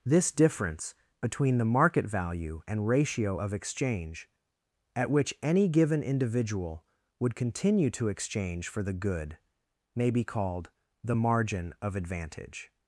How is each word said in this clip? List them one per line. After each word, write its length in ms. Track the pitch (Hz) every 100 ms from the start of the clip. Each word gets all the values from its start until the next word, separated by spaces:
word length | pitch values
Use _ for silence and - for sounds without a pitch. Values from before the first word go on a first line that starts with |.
This 280 | 123 165 180
difference 640 | - 156 - 95 80 - - _ _
between 380 | 120 - 135 123
the 60 |
market 400 | 113 123 165 151
value 580 | 104 104 87 87 80 80 -
and 200 | 107 104
ratio 500 | 131 147 - 104
of 180 | 90 101
exchange 760 | 98 - - 135 104 80 80 - _ _ _ _ _ _
at 160 | - 127
which 240 | 143 131 -
any 260 | 143 180 202
given 340 | 156 156 156
individual 840 | 131 135 123 120 110 104 85 80 _ _ _ _
would 160 | 123
continue 560 | - 123 - 196 208 135
to 180 | - 110
exchange 600 | 92 - 110 92 85 -
for 140 | -
the 120 | 98
good 440 | 92 101 87 76 80 _ _ _ _ _
may 160 | 120 120
be 140 | 120
called 460 | 113 117 98 87 85 _ _ _
the 140 | 117
margin 600 | 117 117 117 110 98 85 -
of 160 | 104 95
advantage. 760 | 87 90 80 - - - - _